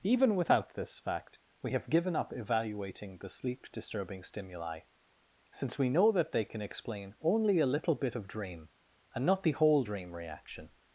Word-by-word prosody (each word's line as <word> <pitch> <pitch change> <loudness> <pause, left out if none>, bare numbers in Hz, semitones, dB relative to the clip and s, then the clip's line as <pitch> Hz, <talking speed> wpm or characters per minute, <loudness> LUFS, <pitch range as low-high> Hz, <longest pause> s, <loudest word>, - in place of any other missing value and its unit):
Even 240 +2 +5
without 175 -3 +3
this - - -5
fact - - -5 0.2
we - - -4
have - - -2
given 170 +2 +3
up - - -1
evaluating 105 -4 -3
the 95 - -10
sleep 125 +4 -4
disturbing 95 -3 -5
stimuli, 85 -5 -6 0.7
since - - -4
we 135 -2 +3
know 185 - +6
that 180 -6 +1
they 110 - +1
can 110 - -8
explain 100 -1 -6
only 200 +2 +4
a 150 - +5
little 150 +4 +2
bit 130 -4 -2
of 105 -5 -5
dream, 90 -6 -7 0.4
and 125 - -2
not 190 +1 +4
the 160 - +5
whole 150 -1 +6
dream 100 -7 -5
reaction. 85 -1 -9
115 Hz, 175 wpm, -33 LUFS, 95-165 Hz, 0.7 s, know